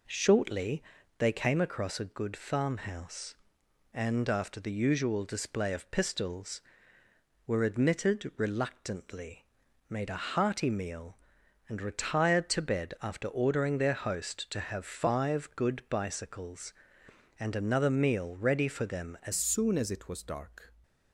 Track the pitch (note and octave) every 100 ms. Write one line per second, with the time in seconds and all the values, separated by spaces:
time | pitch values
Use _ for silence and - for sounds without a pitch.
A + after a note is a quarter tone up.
0 | - - - G#3 - G2+ F#2+ D3+ - -
1 | _ _ A#2 - B2 D3+ F3 - G2 -
2 | G2+ - G#2 G2+ - C#3+ C#3 A#2+ G2 F2
3 | F2 - - - _ _ _ _ _ B2
4 | A2+ A#2 A#2+ G#2 F#2+ - G#2 G2+ B2 D3
5 | C3 G#2 G2 G#2 - A2+ G2+ F2+ - -
6 | F#3 - F#2 F2+ G2 - - - - -
7 | _ _ _ _ - A2+ A2 G#2+ C#3 E3+
8 | G3 G#3 - - G#2+ G#2 B2+ - - F#2+
9 | - F2+ E2+ - _ _ _ _ _ A2
10 | G2 F#2 - - G#3 G3 C#3 G#2 F2+ E2
11 | E2 - _ _ _ _ - G#2+ G2+ -
12 | - D#3 E3 F3 E3+ - D3+ F#2+ E2+ -
13 | A2 - G#2 B2+ B2+ C#3+ C#3+ C#3 C3+ C3
14 | A2+ F2+ - - - G#2+ - G2+ - -
15 | A#2+ B2 C#3 D3+ - - B2 B2+ - A2
16 | G2 - - - F2 F2+ - - - -
17 | - - _ - G#2+ G#2 G2+ B2+ C#3+ C3+
18 | C#3 G#2+ F2 F#2 A#2 C#3 C#3 - G#2+ F#2
19 | E2+ F2 - - - - A3 F3 G#2 F#2+
20 | - F2+ - D2+ - - - - _ _
21 | _